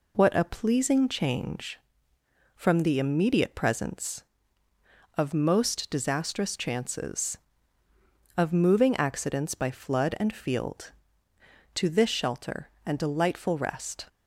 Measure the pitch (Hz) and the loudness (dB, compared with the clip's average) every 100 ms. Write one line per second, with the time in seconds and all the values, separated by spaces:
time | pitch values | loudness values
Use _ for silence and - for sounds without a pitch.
0 | _ - 196 - 170 - 220 247 262 269 | _ 4 4 4 -2 -2 0 2 4 4
1 | 254 - 143 - - - - - _ _ | 2 0 0 0 -4 -8 -10 -14 _ _
2 | _ _ _ _ _ _ 196 170 165 135 | _ _ _ _ _ _ 2 4 2 2
3 | 135 147 214 220 - - 127 113 - - | 2 2 2 2 0 0 -2 0 -6 -8
4 | - - _ _ _ _ _ _ _ _ | -10 -12 _ _ _ _ _ _ _ _
5 | _ - 147 156 151 190 240 - - 143 | _ -4 -2 2 4 4 2 -4 -4 -4
6 | 143 139 160 - 202 - - 120 127 - | -2 -2 -4 -4 -6 -4 -4 -4 -4 -8
7 | - - - - _ _ _ _ _ _ | -8 -6 -6 -8 _ _ _ _ _ _
8 | _ _ _ - 165 175 175 208 262 - | _ _ _ -2 2 4 6 6 4 4
9 | 143 - 143 139 151 - 131 - - 131 | -2 -2 -4 -2 -4 -2 -4 -4 -2 0
10 | 147 - 214 - - 123 - - - _ | 0 0 -4 -4 -4 -2 -4 -8 -18 _
11 | _ _ _ _ - - _ - 175 170 | _ _ _ _ -20 -20 _ -2 0 4
12 | 226 - 131 123 - - - _ - 147 | 2 2 -2 -4 -8 -10 -10 _ -6 -2
13 | 156 147 175 - - 160 135 - - - | -2 0 0 0 -4 -2 -4 -6 -12 -14
14 | - _ | -18 _